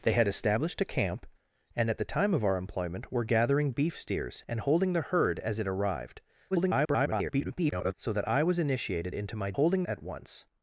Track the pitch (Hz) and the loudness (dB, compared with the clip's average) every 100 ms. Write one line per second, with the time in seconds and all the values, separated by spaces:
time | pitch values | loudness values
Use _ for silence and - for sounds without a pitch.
0 | 117 110 104 - 110 110 165 - 196 - | 2 4 2 2 2 2 0 -2 -2 0
1 | 95 95 - _ _ _ _ - 113 110 | -2 -4 -10 _ _ _ _ -2 0 0
2 | 107 139 202 165 104 92 92 - 87 92 | 0 0 2 2 2 2 -2 -4 -4 -4
3 | - 120 113 113 120 143 147 - 160 - | -4 -4 2 2 4 2 2 0 -2 -2
4 | - 90 64 - - 113 135 165 185 175 | -4 -2 -2 -8 -6 -2 2 4 4 0
5 | - 180 110 85 110 107 98 95 101 73 | 0 2 2 0 -2 -2 -2 0 0 -2
6 | 62 - _ _ _ 185 185 123 147 143 | -6 -14 _ _ _ 0 2 2 2 2
7 | 131 107 82 135 147 - 156 90 92 - | 2 0 0 0 -2 -2 -2 0 -2 -2
8 | - 104 - 123 165 170 147 127 - 87 | -2 -2 0 2 2 0 0 -2 0 -2
9 | 90 92 104 110 101 95 160 185 180 - | -2 -4 -6 -4 -2 2 2 2 -2 -4
10 | 87 78 - - - _ | -6 -10 -10 -14 -14 _